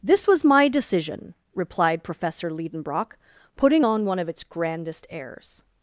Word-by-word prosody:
"This 385 +5 +5
was 380 -6 +6
my 285 -1 +7
decision," 185 - -1 0.2
replied 165 -2 -1
Professor 170 0 -4
Liedenbrock, 160 +4 -7 0.4
putting 280 +1 +4
on 220 -2 +1
one 190 -2 -2
of 170 -1 -5
its 165 - -7
grandest 165 -1 -7
airs. - - -9
175 Hz, 145 wpm, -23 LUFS, 165-275 Hz, 0.4 s, my